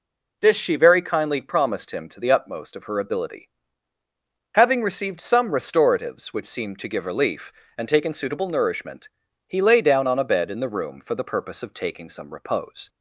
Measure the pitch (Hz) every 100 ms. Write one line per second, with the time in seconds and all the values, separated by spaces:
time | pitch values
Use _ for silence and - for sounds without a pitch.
0 | _ _ _ _ 214 208 - 147 165 180
1 | 175 160 151 147 - 165 135 101 - 85
2 | 80 - 120 131 - 85 - - - 104
3 | 101 101 80 50 _ _ _ _ _ _
4 | _ _ _ _ _ - 240 254 214 -
5 | 196 175 - 240 240 139 - 170 139 98
6 | 78 65 - 107 - - 107 95 - 101
7 | 87 98 135 73 - _ _ - 117 151
8 | 156 151 131 147 190 156 101 85 - 67
9 | - _ _ _ _ 185 196 233 147 135
10 | 131 127 123 92 85 101 127 101 76 69
11 | - 113 - 104 90 90 107 - 90 -
12 | 82 - 73 76 - 107 - - - _